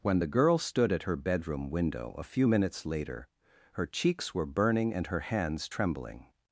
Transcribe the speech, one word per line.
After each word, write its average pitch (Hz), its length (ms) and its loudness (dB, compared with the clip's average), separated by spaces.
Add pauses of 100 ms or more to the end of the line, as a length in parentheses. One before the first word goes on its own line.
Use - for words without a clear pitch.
When 95 180 4
the 87 120 4
girl 156 300 4
stood 120 340 0
at 85 120 0
her 90 120 0
bedroom 76 540 -2
window, 73 460 -2
a 76 60 -8
few 127 240 0
minutes 107 400 2
later, 73 440 -6 (460)
her 90 120 0
cheeks - 480 -2
were 85 120 0
burning 113 480 2
and 87 140 -2
her 85 140 -2
hands 80 480 -4
trembling. 64 680 -4 (180)